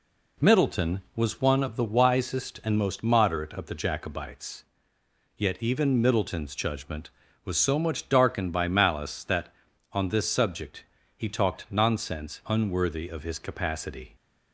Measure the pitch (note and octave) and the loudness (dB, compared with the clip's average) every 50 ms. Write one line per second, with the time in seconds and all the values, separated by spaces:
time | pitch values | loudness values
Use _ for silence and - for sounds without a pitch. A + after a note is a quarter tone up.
0 | _ _ _ _ _ _ _ _ C#3 F#3 A3+ G3 D3+ G2 - - E2+ E2 F2+ F#2+ | _ _ _ _ _ _ _ _ 4 6 6 6 4 2 0 -2 0 0 -2 -4
1 | - _ _ A2+ A#2 A2 - - C3 C3+ C3 C3+ C#3 B2 A2 B2 A#2+ G#2 G#2+ A#2+ | -6 _ _ -2 -2 -2 0 2 2 4 4 4 2 -2 -2 -2 -2 0 4 4
2 | B2+ B2+ B2+ C3 B2 - - C3 - - _ - - A2+ G#2+ G#2+ G#2 G2 - - | 4 6 4 2 0 -2 -4 -6 -6 -8 _ -6 -2 0 2 2 2 0 -2 -2
3 | - A2+ A#2+ A#2 A2 F#2+ E2 D2+ D#2 D#2 - G2 E2+ - - D2+ - F#2 D#2+ D#2 | 0 2 4 4 4 4 2 -2 -4 -6 -8 -10 -8 -8 -8 -4 -4 -4 -4 -4
4 | - D#2 D2 D#2 C#2+ - C2+ _ - - - - _ _ _ _ _ _ _ _ | -6 -8 -8 -8 -10 -10 -14 _ -14 -14 -14 -16 _ _ _ _ _ _ _ _
5 | _ _ _ _ _ _ _ _ G#2+ F#2 F#2 - A#2 A#2 B2+ C3+ D3+ C#3 C3 A#2+ | _ _ _ _ _ _ _ _ -2 -2 -2 -2 -2 -2 0 0 0 2 2 4
6 | A2+ B2+ A#2+ A2+ G2 - - E2 D2+ C#2 - - - E2 D2 D2 - - D#2 D2+ | 4 4 4 2 0 0 -4 -6 -6 -6 -8 -4 -4 -4 -4 -6 -8 -8 -8 -8
7 | D#2+ - _ _ _ _ _ _ _ F#2 E2+ - - - C#3 D3+ E3 E3 D#3 - | -8 -12 _ _ _ _ _ _ _ -6 -2 -2 0 0 0 0 0 -2 -4 -4
8 | - _ C3+ C3 B2+ A#2 - - F#2+ F2+ E2 F2 F2 F2 F#2 G2+ G2+ F2+ D#2+ D2 | -4 _ 4 4 4 4 2 -2 -4 -2 0 0 0 2 4 4 4 4 2 -2
9 | D2 - - - - - G2 E2+ - - _ _ _ _ _ _ _ _ - G2+ | -6 -8 -10 -12 -4 -2 -2 -2 -2 -6 _ _ _ _ _ _ _ _ -4 -2
10 | G2 F#2 G2+ A2 F#2+ - - - A#2 G2 F2 - D#2+ D2 - - - _ _ _ | -2 0 0 0 0 0 0 0 0 0 0 -8 -10 -10 -12 -20 -20 _ _ _
11 | _ _ _ _ A#2 G#2 - - G#2 F#2 F2+ - - _ F#2+ G2+ A2 A#2 A2+ G#2 | _ _ _ _ -6 -6 0 2 2 2 0 -4 -12 _ 0 2 2 2 2 0
12 | - - F2 D#2 D#2 D#2 - - _ - A2 A2 A2 G2+ F2+ F#2 F2+ E2+ D#2 D#2+ | -2 -6 -6 -6 -6 -10 -12 -14 _ -2 0 0 0 0 2 0 0 0 0 -4
13 | E2 E2 E2 D#2+ D#2 E2 D#2+ - - - - - F#2+ E2 D#2+ - - D#2 D2 - | -6 -6 -8 -8 -6 -6 -8 -6 -8 -10 -6 -4 -4 -4 -4 -4 -8 -10 -10 -10
14 | - - - _ _ _ _ _ _ _ | -14 -16 -20 _ _ _ _ _ _ _